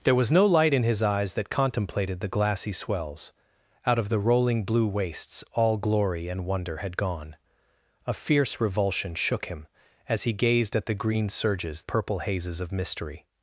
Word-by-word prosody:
There 130 Hz, -, +5 dB
was 125 Hz, -2 st, +3 dB
no 185 Hz, +5 st, +7 dB
light 160 Hz, -5 st, +5 dB
in 135 Hz, -, +4 dB
his 115 Hz, -2 st, +1 dB
eyes 100 Hz, -2 st, 0 dB
that 105 Hz, -, -4 dB
contemplated 100 Hz, -8 st, -1 dB
the -, -, -3 dB
glassy 105 Hz, +1 st, 0 dB
swells. 85 Hz, -7 st, -2 dB, 0.5 s
Out 120 Hz, -1 st, +3 dB
of 105 Hz, -3 st, -2 dB
the 110 Hz, -, +1 dB
rolling 120 Hz, +1 st, +2 dB
blue 110 Hz, +3 st, +1 dB
wastes 95 Hz, -5 st, -1 dB
all 115 Hz, -1 st, +2 dB
glory 100 Hz, -5 st, -1 dB
and 90 Hz, 0 st, -6 dB
wonder 90 Hz, -4 st, -4 dB
had 90 Hz, +2 st, -7 dB
gone. 80 Hz, -6 st, -4 dB, 0.7 s
A -, -, 0 dB
fierce 145 Hz, -4 st, +1 dB
revulsion 100 Hz, -5 st, 0 dB
shook 85 Hz, -, 0 dB
him 75 Hz, 0 st, -10 dB, 0.4 s
as -, -, +2 dB
he 115 Hz, -, 0 dB
gazed 120 Hz, 0 st, +2 dB
at 110 Hz, -, -1 dB
the 110 Hz, -, -1 dB
green 110 Hz, 0 st, -1 dB
surges 90 Hz, -7 st, 0 dB
purple -, -, -3 dB
hazes 90 Hz, -3 st, -2 dB
of 90 Hz, 0 st, -6 dB
mystery. 95 Hz, -1 st, -2 dB
105 Hz, 180 wpm, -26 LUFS, 95-115 Hz, 0.7 s, no